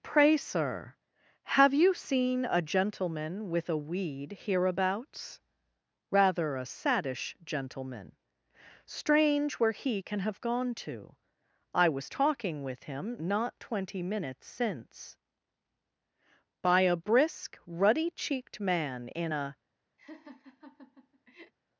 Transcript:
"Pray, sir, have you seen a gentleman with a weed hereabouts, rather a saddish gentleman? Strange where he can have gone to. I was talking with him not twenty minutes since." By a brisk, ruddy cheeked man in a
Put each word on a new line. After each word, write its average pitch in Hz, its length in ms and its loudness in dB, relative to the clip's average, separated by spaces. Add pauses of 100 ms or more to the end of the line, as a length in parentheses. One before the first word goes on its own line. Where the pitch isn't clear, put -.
"Pray, 302 320 6
sir, 131 600 -4 (480)
have 277 300 6
you 339 200 4
seen 254 520 -2
a 170 160 2
gentleman 185 880 -2
with 165 200 -2
a 160 80 0
weed 151 540 -4 (120)
hereabouts, 185 1000 -2 (680)
rather 180 480 4
a 127 80 -4
saddish 160 680 -2 (100)
gentleman? 131 720 -8 (680)
Strange 294 720 2
where 220 160 2
he 214 300 -2
can 202 180 -4
have 196 220 -4
gone 247 320 -2
to. 117 420 -10 (580)
I 175 140 6
was 139 220 0
talking 214 540 0
with 131 200 -6
him 170 340 -6
not 208 420 -2
twenty 190 440 -4
minutes 180 420 -6
since." - 720 -6 (1400)
By 185 200 4
a 180 140 4
brisk, 240 680 0
ruddy 214 460 2
cheeked - 480 -8
man 147 480 -2
in 165 260 -4
a 143 240 -4 (2250)